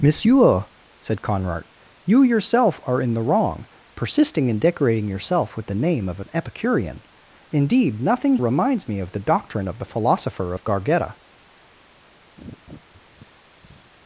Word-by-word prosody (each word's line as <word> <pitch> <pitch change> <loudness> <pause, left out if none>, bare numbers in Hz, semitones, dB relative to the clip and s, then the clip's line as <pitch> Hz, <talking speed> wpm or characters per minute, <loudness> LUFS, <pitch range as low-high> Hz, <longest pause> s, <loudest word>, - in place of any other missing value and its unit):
"Monsieur," 155 - +6 0.3
said - - -5
Conrart, 95 -5 -4 0.4
"you 235 +9 +6
yourself 230 - +3
are 125 -1 0
in 120 -2 -1
the 115 - -2
wrong 160 - 0 0.3
persisting 285 - +1
in 110 - -1
decorating 115 -5 +1
yourself 100 - -2
with 110 - -9
the 100 - -5
name 120 - -1
of 90 - -9
an 100 - -11
Epicurean; 225 +9 -3 0.5
indeed, 140 - +2
nothing 250 - +2
reminds 250 - 0
me 100 -2 -4
of 95 -1 -7
the 105 - -6
doctrine 100 0 -2
of 85 - -9
the - - -9
philosopher 90 -1 -2
of 90 - -8
Gargetta." 100 -3 -1
130 Hz, 130 wpm, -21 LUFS, -, 0.5 s, Monsieur